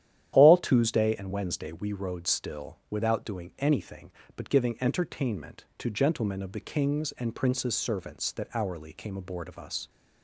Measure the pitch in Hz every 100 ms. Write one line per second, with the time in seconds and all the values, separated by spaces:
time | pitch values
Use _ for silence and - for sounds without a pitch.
0 | _ _ _ - 151 175 - 123 113 110
1 | 110 110 98 101 92 - 80 82 104 98
2 | 95 90 87 - - 76 71 - _ 107
3 | 110 110 - 95 87 - 143 127 - -
4 | 90 - - - - 139 120 117 127 -
5 | 175 - 127 98 73 - _ - 123 104
6 | 143 - 107 95 95 104 - 151 139 147
7 | 156 - 117 - 131 127 123 - - 101
8 | - 90 - - - 117 101 85 78 -
9 | 107 98 92 90 80 82 76 - - _
10 | _ _